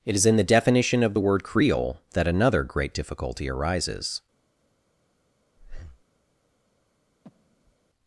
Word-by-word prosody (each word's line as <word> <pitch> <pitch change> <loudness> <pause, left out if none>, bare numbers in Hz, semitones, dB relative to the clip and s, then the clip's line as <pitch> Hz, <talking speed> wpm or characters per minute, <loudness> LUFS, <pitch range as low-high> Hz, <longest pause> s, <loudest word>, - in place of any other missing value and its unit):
It 110 - -3
is 100 - +5
in 110 0 +6
the 105 - +4
definition 120 +3 +3
of 110 -3 0
the 105 - -1
word 100 -3 +1
Creole 65 - 0
that 85 0 -1
another 95 - +2
great 65 - -5
difficulty 65 +3 -8
arises. 75 +6 -4
100 Hz, 105 wpm, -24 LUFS, 85-115 Hz, -, in